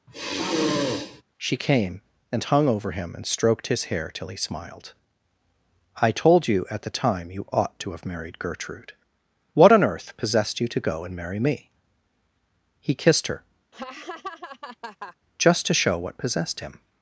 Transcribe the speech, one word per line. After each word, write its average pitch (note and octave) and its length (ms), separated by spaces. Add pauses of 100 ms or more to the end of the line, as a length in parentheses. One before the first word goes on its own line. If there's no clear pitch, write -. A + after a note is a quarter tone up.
(1400)
She - 200
came G2+ 440 (300)
and A2+ 120
hung D3 240
over G#2 240
him E2+ 240
and G#2+ 100
stroked - 420
his B2 180
hair E2 280
till F2+ 160
he G2+ 80
smiled." - 560 (1080)
I A2+ 100
told E3 360
you G2 240
at G#2+ 120
the - 60
time F#2 420
you F#2+ 200
ought - 280
to G2 120
have E2+ 140
married E2 340
Gertrude. - 540 (600)
What F#3 200
on G#3+ 120
earth F2 340
possessed A2 440
you A#2+ 80
to B2+ 120
go E2 240
and F2+ 120
marry F2 220
me?" C3 320 (1120)
He C#3 140
kissed - 340
her, - 160 (1900)
just - 280
to F3 60
show F#2+ 240
what F2 220
possessed - 420
him. - 200 (220)